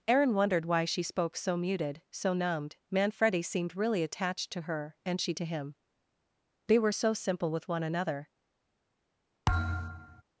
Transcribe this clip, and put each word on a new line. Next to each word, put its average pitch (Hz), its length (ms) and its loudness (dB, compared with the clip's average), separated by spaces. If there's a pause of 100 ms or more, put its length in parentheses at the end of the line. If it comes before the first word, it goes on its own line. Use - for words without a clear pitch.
Aaron 262 260 4
wondered 196 320 2
why 165 200 2
she 175 180 -2
spoke 170 340 -2
so 180 180 -2
muted, 175 460 -2 (100)
so - 220 -2
numbed. 175 440 -2 (120)
Manfredi 196 520 2
seemed 175 340 -4
really 202 280 0
attached - 480 -4
to 180 100 -6
her 151 440 -6
and 180 160 -2
she 170 140 -4
to 170 100 -4
him. 147 300 -6 (920)
They 226 120 8
were 214 140 2
so 220 220 2
simple 175 380 -2
with 160 160 -4
one 165 160 -2
another. 160 460 -2 (2000)